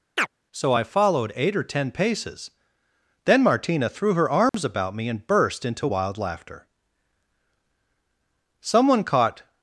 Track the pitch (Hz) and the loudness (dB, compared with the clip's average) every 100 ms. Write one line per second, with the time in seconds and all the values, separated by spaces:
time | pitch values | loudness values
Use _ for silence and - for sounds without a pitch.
0 | _ - 202 _ _ - 143 120 113 196 | _ -6 -6 _ _ -4 0 0 2 2
1 | 208 156 107 117 156 202 - 143 135 - | 2 2 -4 -2 -2 -2 -4 -4 -4 -2
2 | 208 214 - - - _ _ _ _ _ | -2 -2 -8 -14 -20 _ _ _ _ _
3 | _ _ - 254 240 117 - 165 117 - | _ _ 2 4 4 2 0 -2 -2 -2
4 | 208 170 143 151 240 220 143 101 95 107 | -2 0 2 2 2 0 -4 -4 -6 -4
5 | 117 110 - 202 110 - 123 113 147 95 | -6 -6 0 0 0 -2 -8 -4 -4 -2
6 | 95 101 98 80 - 73 _ _ _ _ | -4 -4 -6 -8 -14 -20 _ _ _ _
7 | _ _ _ _ _ _ _ _ _ _ | _ _ _ _ _ _ _ _ _ _
8 | _ _ _ _ _ _ - 220 269 247 | _ _ _ _ _ _ 0 2 4 2
9 | 180 135 113 - - _ | 2 2 2 -2 -20 _